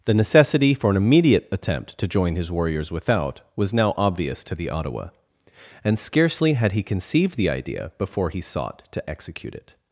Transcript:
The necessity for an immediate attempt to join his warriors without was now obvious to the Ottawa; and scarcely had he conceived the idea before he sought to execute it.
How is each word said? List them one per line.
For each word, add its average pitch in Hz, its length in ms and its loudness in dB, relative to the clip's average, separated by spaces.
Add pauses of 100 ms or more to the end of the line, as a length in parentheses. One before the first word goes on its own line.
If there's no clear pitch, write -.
The 113 100 2
necessity 139 580 4
for 117 160 0
an 98 80 2
immediate 123 540 4
attempt - 480 -6
to 104 80 -2
join 87 280 0
his 85 160 -4
warriors 82 400 -2
without 82 500 -2 (140)
was 101 180 -2
now 110 240 2
obvious 87 460 -2
to - 120 -6
the 80 140 -6
Ottawa; 69 400 -6 (760)
and 110 160 2
scarcely 160 540 2
had 113 180 2
he 104 100 -2
conceived 160 540 -2
the 95 140 0
idea 64 480 -6
before 92 320 -4
he 87 120 -6
sought - 520 -8
to - 180 -8
execute - 460 -12
it. - 180 -18 (180)